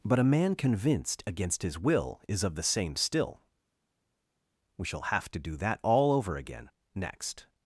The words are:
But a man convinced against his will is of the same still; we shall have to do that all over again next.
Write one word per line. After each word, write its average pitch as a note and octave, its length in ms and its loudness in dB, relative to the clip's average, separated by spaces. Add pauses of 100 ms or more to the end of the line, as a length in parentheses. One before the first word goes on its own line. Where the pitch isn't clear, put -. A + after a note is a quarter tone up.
But A#2+ 160 4
a B2+ 40 6
man E3 320 4
convinced C3 720 2
against F2+ 340 -2
his D#2+ 160 -4
will F2+ 500 0
is G2 160 -2
of F2 120 -2
the E2+ 80 -4
same E2+ 320 0
still; - 480 -2 (1300)
we F#2 80 -4
shall - 240 -6
have G2 220 -2
to F2 80 -6
do D#2 160 -6
that G#2+ 260 -2
all C3+ 300 4
over G#2 240 0
again C#2 340 -12 (240)
next. - 540 -8 (180)